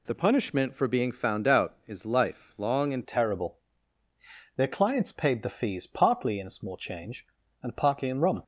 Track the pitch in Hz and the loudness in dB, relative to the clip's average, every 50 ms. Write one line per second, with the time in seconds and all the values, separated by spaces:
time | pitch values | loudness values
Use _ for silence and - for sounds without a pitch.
0 | _ - 113 - - 196 254 285 - - - 139 135 127 - - 139 120 120 123 | _ -6 -2 2 4 4 4 4 2 0 0 0 0 0 0 -2 0 2 2 2
1 | 123 127 117 - - 113 107 107 104 135 139 117 92 - - _ _ - 107 90 | 0 0 -2 -2 -2 0 0 2 4 6 6 6 4 2 -4 _ _ -12 -12 -10
2 | - 110 117 127 113 87 - - - - _ - 101 110 127 139 143 143 135 127 | -6 0 2 2 2 2 -2 -10 -20 -20 _ -4 -2 0 0 0 0 -2 -2 -4
3 | - - - 127 117 107 101 87 87 85 - _ _ _ _ _ _ _ _ _ | -6 -2 0 0 0 0 0 -2 -4 -6 -6 _ _ _ _ _ _ _ _ _
4 | _ _ _ _ _ - - - - _ _ - 135 131 - - 196 226 277 269 | _ _ _ _ _ -20 -20 -20 -20 _ _ -2 0 0 2 2 2 2 2 0
5 | - - - - - 143 127 110 - - - - - 107 95 90 - - _ - | -2 -4 -4 -2 0 0 0 0 -4 -8 -6 -4 -4 -4 -2 -4 -8 -8 _ 2
6 | 175 226 240 - - 120 104 98 95 92 - - - 98 92 - - - 92 82 | 4 4 4 2 -2 -4 -4 -4 -6 -8 -10 -8 -8 -8 -8 -8 -8 -10 -8 -10
7 | 85 101 107 - _ _ _ _ _ _ _ _ - 123 - - - 143 139 - | -10 -12 -12 -14 _ _ _ _ _ _ _ _ -10 -8 -4 0 0 0 2 0
8 | 139 131 131 135 156 185 - 90 - | -4 -4 0 0 0 0 0 0 -4